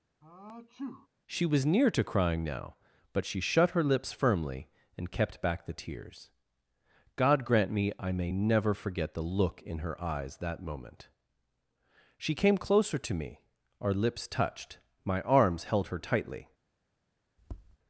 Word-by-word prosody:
She 175 - -1
was 145 -4 +2
near 225 - +5
to - - +1
crying 85 -4 0
now, 75 -6 -7 0.4
but - - -1
she 95 - -4
shut 170 - +4
her 170 -3 +2
lips 135 -2 +1
firmly 80 - 0 0.3
and - - -7
kept - - -2
back 85 0 -2
the - - -7
tears. - - -12 0.9
God 135 +1 +4
grant 110 -5 +3
me 100 -1 0
I 95 -1 -3
may 90 -1 -2
never 105 +2 +2
forget 90 -6 -5
the 80 - -4
look 90 +2 -1
in 80 -1 -8
her 80 +1 -6
eyes 70 -5 -5
that 85 +1 -6
moment. 75 -8 -11 1.1
She 155 - -2
came 200 +4 +5
closer 200 -3 +3
to 115 - -4
me. 75 -4 -8 0.4
Our 100 -1 0
lips 115 +5 -1
touched; - - -3 0.3
my 95 -1 -1
arms 115 -11 +5
held - - 0
her - - -5
tightly. - - -3
100 Hz, 145 wpm, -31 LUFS, 85-135 Hz, 1.1 s, near